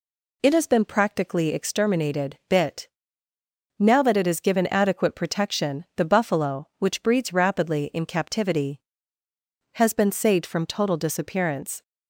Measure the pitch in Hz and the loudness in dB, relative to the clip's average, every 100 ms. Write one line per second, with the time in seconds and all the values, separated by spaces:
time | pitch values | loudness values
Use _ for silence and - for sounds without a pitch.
0 | _ _ _ _ 269 320 - 233 208 - | _ _ _ _ 2 2 2 2 2 0
1 | 208 - 185 175 160 151 - - 208 175 | 0 -2 -2 -2 -2 -2 -4 -2 0 0
2 | 151 143 139 - _ 185 151 - - _ | -2 -4 -6 -10 _ 0 0 -6 -20 _
3 | _ _ _ _ _ _ _ _ 208 262 | _ _ _ _ _ _ _ _ 4 4
4 | 262 202 175 165 - 190 180 196 196 180 | 4 2 0 0 0 0 0 2 0 2
5 | 170 - 170 - 202 - 151 139 - - | -2 -2 -6 -2 -4 -2 -4 -4 -10 -4
6 | 165 208 233 165 143 135 - _ 190 - | 2 2 2 0 0 -4 -10 _ -4 -2
7 | 226 247 - 180 185 190 165 151 147 165 | 0 0 0 0 0 0 -2 -2 -2 -6
8 | 165 170 156 - 190 160 139 143 _ _ | -4 -4 -4 -2 0 0 -2 -8 _ _
9 | _ _ _ _ _ _ _ - 226 - | _ _ _ _ _ _ _ 0 0 2
10 | 202 - 226 185 - 170 165 - 202 165 | 0 2 2 2 0 -4 -4 -2 -2 0
11 | 160 - 151 190 175 139 151 - _ _ | -2 -4 -4 -2 -2 -4 -8 -14 _ _